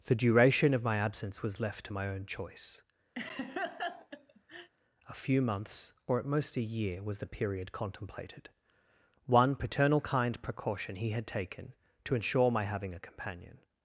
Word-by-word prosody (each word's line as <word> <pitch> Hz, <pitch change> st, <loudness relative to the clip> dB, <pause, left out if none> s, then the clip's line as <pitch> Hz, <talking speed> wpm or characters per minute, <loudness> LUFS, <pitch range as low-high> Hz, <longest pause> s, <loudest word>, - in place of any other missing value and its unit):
The 130 Hz, -, +3 dB
duration 125 Hz, +5 st, +7 dB
of 130 Hz, -, +2 dB
my 110 Hz, -2 st, +1 dB
absence 105 Hz, -1 st, -2 dB
was 105 Hz, -4 st, -4 dB
left 105 Hz, -3 st, -4 dB
to -, -, -8 dB
my 100 Hz, -1 st, -3 dB
own 95 Hz, 0 st, -6 dB
choice; 100 Hz, -, -6 dB, 2.2 s
a -, -, -14 dB
few 135 Hz, -1 st, +2 dB
months, 110 Hz, -4 st, -1 dB
or 125 Hz, -, +2 dB
at -, -, -5 dB
most 145 Hz, 0 st, -1 dB
a 125 Hz, -, 0 dB
year, 110 Hz, -5 st, -4 dB
was 105 Hz, -1 st, -6 dB
the -, -, -7 dB
period 95 Hz, -3 st, -4 dB
contemplated. 105 Hz, -2 st, -9 dB, 0.8 s
One 125 Hz, +2 st, +7 dB
paternal 140 Hz, +4 st, +3 dB
kind 120 Hz, -4 st, 0 dB
precaution 95 Hz, -, -5 dB
he 115 Hz, +3 st, -3 dB
had 110 Hz, +1 st, -4 dB
taken 100 Hz, -6 st, -6 dB, 0.3 s
to -, -, 0 dB
ensure 125 Hz, +2 st, +4 dB
my 110 Hz, -2 st, +1 dB
having 100 Hz, -2 st, -5 dB
a 85 Hz, -, -13 dB
companion. -, -, -11 dB
110 Hz, 155 wpm, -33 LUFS, 100-125 Hz, 2.2 s, duration